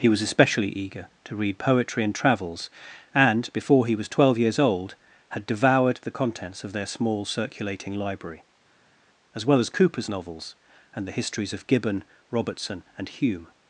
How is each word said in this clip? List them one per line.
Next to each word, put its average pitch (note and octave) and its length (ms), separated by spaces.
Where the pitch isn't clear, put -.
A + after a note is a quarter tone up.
He A#2+ 80
was G#2+ 140
especially A2 460
eager G2 400
to A2+ 100
read G2+ 240
poetry B2 440
and G#2 100
travels, F#2+ 580
and, A#2+ 400
before B2+ 320
he A#2 100
was G#2 140
twelve C3+ 260
years A2+ 220
old, G2 380
had G#2+ 160
devoured B2+ 560
the - 160
contents A2 460
of G2 100
their G2+ 140
small A2 360
circulating G2+ 680
library, G2 500
as G#2+ 100
well C#3 140
as A2+ 100
Cooper's - 400
novels, F2 480
and G2+ 120
the F2+ 100
histories A2 340
of G2 140
Gibbon, A2 380
Robertson, G#2+ 540
and F#2+ 140
Hume. F#2 380